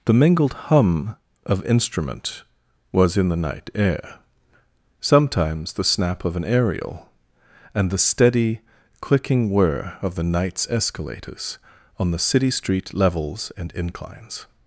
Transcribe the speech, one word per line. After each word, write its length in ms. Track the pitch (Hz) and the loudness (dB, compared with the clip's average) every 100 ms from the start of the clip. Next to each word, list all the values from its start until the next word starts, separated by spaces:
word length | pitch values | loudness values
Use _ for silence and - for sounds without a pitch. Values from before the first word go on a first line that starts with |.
The 80 | - | 4
mingled 400 | 113 151 170 139 | 6 6 4 2
hum 600 | - - 151 104 82 101 - _ _ | -2 2 4 4 2 -4 -10 _ _
of 200 | - 95 | -2 -2
instrument 800 | - 117 - - 71 58 - - _ _ _ _ _ | 2 0 0 -4 -6 -8 -10 -12 _ _ _ _ _
was 260 | 95 92 95 | 2 4 4
in 120 | 92 | 0
the 60 | |
night 340 | 85 78 - - | 0 -2 -6 -8
air; 440 | - 101 80 - - _ _ _ _ _ _ _ _ | 0 0 0 -8 -20 _ _ _ _ _ _ _ _
sometimes 760 | - 147 147 - 78 80 78 | 4 4 4 0 0 -2 -8
the 100 | - | -4
snap 420 | 92 - 90 90 | -2 0 -2 -2
of 100 | 87 | -4
an 100 | 85 | -4
aerial; 640 | 85 123 117 - - - - _ _ _ _ _ - | 0 2 2 -2 -6 -12 -18 _ _ _ _ _ -6
and 160 | 107 92 | -2 0
the 60 | 95 | 0
steady, 640 | - - 123 123 113 110 _ _ _ _ | -2 4 4 4 0 -4 _ _ _ _
clicking 500 | - 139 - 127 110 | 0 0 2 0 2
whir 480 | 98 87 67 90 - | 4 2 2 -6 -6
of 140 | 95 90 | -6 -2
the 80 | |
nights 440 | 85 85 92 - - | 0 0 -2 -4 -4
escalators 880 | 113 - - 73 57 - - - - _ _ _ - | -4 -4 -6 -10 -10 -12 -12 -14 -14 _ _ _ -4
on 140 | 90 | -2
the 60 | 85 | 0
city 320 | - 131 131 | 0 2 0
street 460 | - - 95 - | -2 -2 -2 -2
levels 580 | - 95 85 76 87 - - | 0 0 0 -6 -8 -12 -10
and 160 | 82 | -8
inclines. 760 | - 85 - - - - - - _ | -6 -6 -8 -16 -16 -16 -18 -18 _